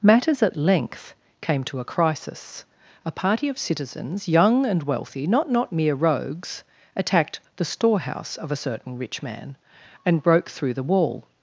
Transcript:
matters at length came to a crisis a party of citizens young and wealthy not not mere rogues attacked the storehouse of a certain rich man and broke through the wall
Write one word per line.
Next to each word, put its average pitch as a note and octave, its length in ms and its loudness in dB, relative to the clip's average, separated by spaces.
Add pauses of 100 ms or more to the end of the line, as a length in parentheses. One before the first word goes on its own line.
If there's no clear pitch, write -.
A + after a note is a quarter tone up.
matters A#3+ 380 6
at G3+ 160 2
length D3+ 560 0 (280)
came C#3 240 0
to C3 140 -6
a B2 60 -6
crisis - 800 -2 (400)
a D#3+ 60 -2
party G#3+ 360 0
of C#4 120 -4
citizens D3+ 680 -6
young G#3+ 380 4
and F#3 160 0
wealthy C#3 460 -4
not C#4 240 2
not A#3+ 200 0
mere D#3 220 2
rogues C#3+ 720 -2 (320)
attacked - 440 0 (180)
the F3 80 -2
storehouse F3+ 720 -2
of D#3+ 120 -10
a C#3+ 100 -2
certain B2 380 -6
rich B2 240 -8
man B2 360 -10 (480)
and E3+ 180 2
broke E3+ 260 4
through B2+ 260 -4
the C3 120 -4
wall E3 380 0 (180)